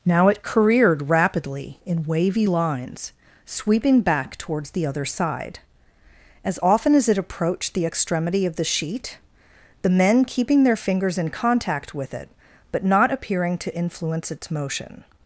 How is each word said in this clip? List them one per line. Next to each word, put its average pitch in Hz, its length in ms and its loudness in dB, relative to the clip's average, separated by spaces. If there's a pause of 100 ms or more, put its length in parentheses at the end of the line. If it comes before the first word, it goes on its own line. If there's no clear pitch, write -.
Now 175 240 4
it 208 120 0
careered 214 680 2
rapidly 143 760 -2
in 165 220 -2
wavy 185 400 0
lines, 165 680 -4 (320)
sweeping 233 560 2
back 147 380 -2
towards 151 320 -6
the 170 160 -4
other 139 180 -4
side, - 560 -6 (800)
as 190 200 -4
often 214 320 4
as 269 140 4
it 202 100 2
approached - 560 -4
the 180 120 -2
extremity 170 600 -2
of 165 120 -4
the 170 60 -2
sheet, - 540 -6 (640)
the 185 80 2
men 190 340 6
keeping 262 420 4
their 233 120 4
fingers 190 400 -2
in 165 120 -2
contact 233 680 -2
with 135 180 -6
it, - 160 -12 (420)
but - 140 -2
not 196 260 4
appearing 180 460 -2
to - 180 -8
influence 165 560 -4
its - 200 -10
motion. - 520 -8 (220)